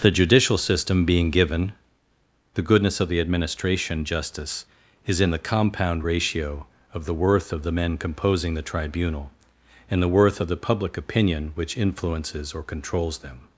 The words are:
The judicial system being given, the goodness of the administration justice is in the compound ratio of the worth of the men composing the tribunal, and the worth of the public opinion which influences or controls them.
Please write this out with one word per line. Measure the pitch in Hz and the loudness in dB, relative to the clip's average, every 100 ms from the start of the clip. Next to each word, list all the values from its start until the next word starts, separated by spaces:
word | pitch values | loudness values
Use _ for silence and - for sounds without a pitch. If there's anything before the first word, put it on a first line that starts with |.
The | 107 | 6
judicial | 87 87 127 - 101 | 6 6 6 6 0
system | - 90 - 92 | 0 -2 2 2
being | 85 87 85 | 4 2 4
given, | 87 85 82 95 - _ _ _ _ _ _ _ | 4 2 2 -4 -6 _ _ _ _ _ _ _
the | - | -6
goodness | 80 107 98 - | 4 4 4 0
of | 90 | 0
the | 85 | 0
administration | 82 90 82 - 92 92 - 82 | 0 0 0 -2 -2 -2 -2 -4
justice | 76 82 - - 76 - - _ _ _ | -2 -4 -4 -10 -10 -10 -12 _ _ _
is | - 90 | -4 2
in | 92 | 2
the | 80 | 2
compound | - 110 107 - 92 85 | -2 0 0 0 -2 0
ratio | 82 85 - 85 73 71 - _ _ | -2 -2 -2 -4 -6 -8 -12 _ _
of | - | -10
the | 78 | -6
worth | 80 92 101 - | 0 4 2 0
of | 82 | -6
the | 80 | -2
men | 85 85 82 | -2 -2 -2
composing | 87 76 101 92 82 | -6 -2 0 2 0
the | 80 | -4
tribunal, | 73 85 76 80 85 76 71 _ _ _ _ - - | -4 -6 -4 -2 -2 -4 -10 _ _ _ _ -20 -2
and | 92 | 0
the | 90 | 4
worth | 92 101 98 | 6 4 4
of | 87 | -4
the | |
public | 87 - 107 92 - | -4 -2 -2 -2 -6
opinion | - 117 101 78 78 | -2 0 2 0 -6
which | 76 80 - | -6 -8 -2
influences | 101 92 87 80 78 76 73 | -2 -2 -4 -4 -6 -8 -8
or | 85 | -10
controls | - 80 - 90 82 80 | -10 -10 -4 -2 -2 -6
them. | 69 62 - | -12 -18 -20